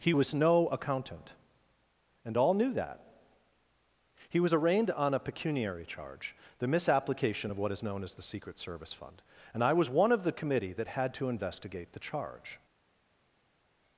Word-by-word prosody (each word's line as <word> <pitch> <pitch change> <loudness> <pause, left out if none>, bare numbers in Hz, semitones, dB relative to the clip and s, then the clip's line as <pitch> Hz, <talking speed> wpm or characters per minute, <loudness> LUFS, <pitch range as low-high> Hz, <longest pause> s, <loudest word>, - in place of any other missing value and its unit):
He 170 -1 +4
was 140 -2 +3
no 165 +3 +6
accountant, 130 - -4 0.9
and 115 0 -5
all 180 +10 +6
knew 235 +5 +2
that. - - -7 1.1
He 170 - +1
was 175 -1 +3
arraigned 175 +6 +4
on 145 -4 +1
a 130 - -1
pecuniary 110 - -3
charge - - -10 0.2
the 125 - -1
misapplication 135 -9 +2
of 100 - -7
what 100 +1 -1
is 100 - -6
known 100 -3 -5
as 90 - -9
the - - -16
secret - - -9
service 80 -2 -8
fund - - -11 0.3
and 115 - 0
I 125 - +6
was 170 -1 +4
one 180 - +5
of 230 -7 +3
the 160 - +2
committee 125 -11 -1
that 115 +6 -5
had 130 0 -1
to 135 -2 -2
investigate 95 -6 -7
the - - -13
charge. - - -8
135 Hz, 165 wpm, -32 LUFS, 105-165 Hz, 1.1 s, no